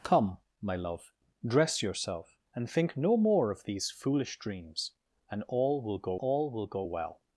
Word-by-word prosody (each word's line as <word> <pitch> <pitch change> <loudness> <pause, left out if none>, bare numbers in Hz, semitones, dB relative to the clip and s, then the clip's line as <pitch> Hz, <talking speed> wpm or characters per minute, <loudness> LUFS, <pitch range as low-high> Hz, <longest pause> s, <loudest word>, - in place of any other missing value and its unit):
Come, 95 -3 +4 0.2
my 95 -3 -1
love, 85 -1 -6 0.3
dress 155 +6 +5
yourself, 95 -4 -3 0.2
and 120 -1 -3
think 165 +4 +1
no 195 - +5
more 210 - +6
of 100 - -9
these 100 -2 -2
foolish 135 -2 -1
dreams, 85 -7 -5 0.4
and 105 0 -5
all 135 +2 +2
will 105 -3 -3
go 95 -1 -3
all 140 +6 +1
will 110 -3 -4
go 95 -1 -4
well." 85 -2 -5
115 Hz, 170 wpm, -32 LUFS, 95-145 Hz, 0.4 s, more